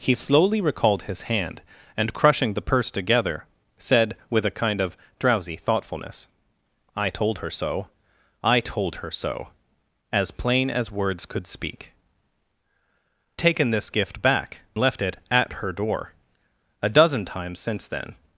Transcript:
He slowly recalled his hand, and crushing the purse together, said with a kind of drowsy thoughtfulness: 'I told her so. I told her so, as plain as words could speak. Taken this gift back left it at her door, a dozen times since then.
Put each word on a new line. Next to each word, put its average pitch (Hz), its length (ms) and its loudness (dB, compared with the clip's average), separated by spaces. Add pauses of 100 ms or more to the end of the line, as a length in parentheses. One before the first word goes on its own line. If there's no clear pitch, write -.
He 127 140 2
slowly 185 460 2
recalled 113 420 2
his - 300 -8
hand, 85 280 -4 (340)
and 110 160 0
crushing 135 440 4
the 101 120 -6
purse 127 220 2
together, 95 560 0 (320)
said 113 380 2 (140)
with 107 160 2
a 98 120 -2
kind 107 220 0
of 92 160 -2 (220)
drowsy 92 400 2
thoughtfulness: - 680 -4 (720)
'I 104 140 0
told 107 300 -2
her 82 100 -6
so. 82 380 -4 (540)
I 120 180 4
told 98 440 -4
her 82 60 -8
so, - 380 -6 (640)
as 101 200 0
plain 127 400 0
as 127 200 -4
words 98 360 -4
could 92 200 -6
speak. - 460 -10 (1500)
Taken 160 320 4
this 110 200 0
gift - 320 -2
back 127 420 0 (160)
left 127 220 0
it 95 160 -2 (120)
at 123 300 2
her 95 140 -4
door, 101 400 -4 (680)
a 107 80 0
dozen 143 360 6
times 90 340 -8
since 107 300 -4
then. - 260 -8 (240)